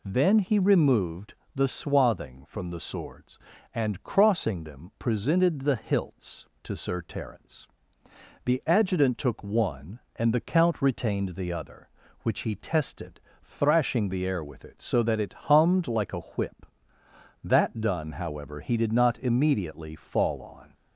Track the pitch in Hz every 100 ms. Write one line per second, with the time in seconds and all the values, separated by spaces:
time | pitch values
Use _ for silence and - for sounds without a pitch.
0 | 98 104 160 220 185 208 190 190 147 120
1 | 87 85 104 - _ 135 135 - 143 139
2 | 127 98 73 65 71 107 90 85 - 90
3 | 73 - - - - - _ 120 107 98
4 | - - 214 180 - 90 78 69 90 _
5 | 131 107 107 180 180 151 135 123 - 135
6 | 71 _ - - - _ - 98 - 90
7 | - 98 65 - _ - - _ _ _
8 | _ - - - - 127 - 185 202 170
9 | 135 123 131 - 101 110 98 67 73 113
10 | _ - 117 113 - 170 170 - 139 -
11 | 117 101 98 87 87 85 - - - _
12 | _ _ 117 107 113 104 - 160 - -
13 | - - _ _ _ - 143 160 - 123
14 | 101 92 92 92 73 69 - - - 123
15 | 113 110 104 - - 151 165 185 151 110
16 | 104 107 - - 104 _ - _ _ _
17 | _ - - _ 95 131 196 117 107 87
18 | 78 78 85 73 71 73 - 117 113 113
19 | 123 - 127 120 151 117 82 76 80 80
20 | - 113 90 69 60 - - _ _